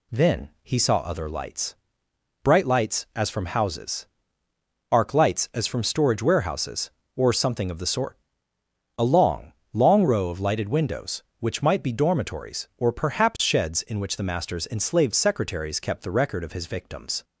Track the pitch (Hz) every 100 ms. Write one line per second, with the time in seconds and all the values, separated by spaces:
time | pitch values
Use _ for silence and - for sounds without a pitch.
0 | _ 113 170 76 67 _ - 127 - 104
1 | 87 82 78 78 67 - - - _ _
2 | _ _ _ _ 135 170 139 127 110 -
3 | - - 107 107 90 120 104 78 52 -
4 | - _ _ _ _ _ _ _ _ 123
5 | 107 143 143 87 - 120 - 123 110 -
6 | 143 107 120 180 90 69 - 60 - _
7 | _ - 127 110 131 113 92 85 90 -
8 | 131 _ _ _ _ _ _ _ _ -
9 | 120 165 131 62 78 _ _ 107 135 208
10 | 170 110 90 87 98 107 101 147 151 60
11 | - - _ _ 113 - 147 185 131 113
12 | 151 170 - 73 55 - - _ 120 117
13 | 151 - 226 - - - 82 82 - 107
14 | 98 - 95 87 - 85 - 107 - 170
15 | 135 - 208 202 107 85 78 78 - 87
16 | 95 101 139 92 82 92 82 98 _ 69
17 | 57 - _ _